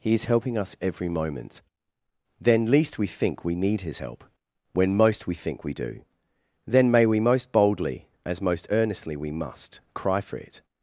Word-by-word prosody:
He 110 0 +2
is 115 - +2
helping 120 0 0
us 100 -3 -1
every 90 -1 -3
moment, 80 -3 -5 0.8
then 115 -1 +4
least 145 +6 +3
we 105 - 0
think 95 - -3
we 85 0 -1
need 100 +3 0
his 80 -5 -7
help; - - -10 0.5
when 95 +2 +2
most 110 0 +4
we 90 - -2
think - - -8
we 70 -1 -5
do, - - -8 0.6
then 130 0 +5
may 120 -1 +6
we 110 -1 +3
most 125 +2 +2
boldly, 105 -2 +2 0.2
as 90 +2 -5
most 90 -2 -1
earnestly 105 -8 0
we 75 +1 -7
must, 80 -3 -8
cry 95 0 -1
for - - -9
it. - - -14
100 Hz, 185 wpm, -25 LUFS, 85-115 Hz, 0.8 s, may